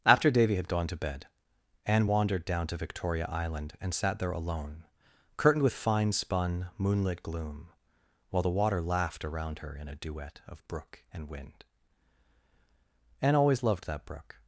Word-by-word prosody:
After 145 Hz, +5 st, +9 dB
Davy 115 Hz, -4 st, +5 dB
had 90 Hz, -1 st, -3 dB
gone 85 Hz, -2 st, -1 dB
to 90 Hz, -, -5 dB
bed 75 Hz, -4 st, -6 dB, 0.6 s
Anne 105 Hz, 0 st, +4 dB
wandered 105 Hz, -4 st, +2 dB
down 85 Hz, -3 st, -1 dB
to 85 Hz, -, -4 dB
Victoria 85 Hz, 0 st, -3 dB
Island 80 Hz, -2 st, -5 dB
and 90 Hz, -2 st, -4 dB
sat 95 Hz, +3 st, 0 dB
there 90 Hz, -1 st, -2 dB
alone, 80 Hz, -2 st, -6 dB, 0.5 s
curtained 150 Hz, -1 st, +6 dB
with 135 Hz, -, +5 dB
fine 105 Hz, -1 st, +1 dB
spun, 90 Hz, -2 st, -1 dB
moonlit 95 Hz, -3 st, 0 dB
gloom, 80 Hz, 0 st, -8 dB, 0.6 s
while 90 Hz, -1 st, +1 dB
the 90 Hz, -, +1 dB
water 100 Hz, 0 st, +2 dB
laughed 90 Hz, -1 st, -2 dB
around 80 Hz, 0 st, -5 dB
her -, -, -10 dB
in 75 Hz, +1 st, -11 dB
a 70 Hz, -, -10 dB
duet 75 Hz, -1 st, -10 dB
of -, -, -17 dB
brook -, -, -11 dB
and 75 Hz, -2 st, -10 dB
wind. 70 Hz, -3 st, -13 dB, 1.6 s
Anne 140 Hz, +2 st, +5 dB
always 140 Hz, -3 st, +5 dB
loved 105 Hz, -6 st, +1 dB
that 75 Hz, -1 st, -6 dB
brook. -, -, -14 dB
90 Hz, 165 wpm, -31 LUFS, 80-105 Hz, 1.6 s, After